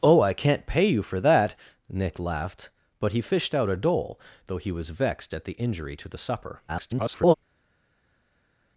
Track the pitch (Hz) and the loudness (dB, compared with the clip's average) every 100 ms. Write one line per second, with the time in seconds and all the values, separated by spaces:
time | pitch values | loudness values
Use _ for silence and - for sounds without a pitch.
0 | 143 165 101 95 143 143 - 147 202 120 | 8 6 6 2 2 0 0 0 2 2
1 | 92 95 127 151 104 - - _ - 95 | -2 0 4 4 2 -4 -20 _ -8 -4
2 | 92 - 87 78 87 - - _ _ _ | -2 -2 -6 -4 -6 -10 -20 _ _ _
3 | 107 117 - 185 - 147 104 95 156 160 | -2 -2 -2 -2 0 -2 0 0 0 0
4 | - - - - - 90 101 85 80 80 | -4 -12 -20 -20 -8 -6 -4 -6 -8 -2
5 | 127 - - 82 - - 120 90 71 73 | -2 -2 -8 -10 -10 -4 -4 -4 -8 -10
6 | - - - 117 - - - 85 - 127 | -14 -8 -6 -6 -8 -16 -10 -8 -4 -4
7 | 117 - 175 160 _ _ _ _ _ _ | -4 2 4 4 _ _ _ _ _ _
8 | _ _ _ _ _ _ _ | _ _ _ _ _ _ _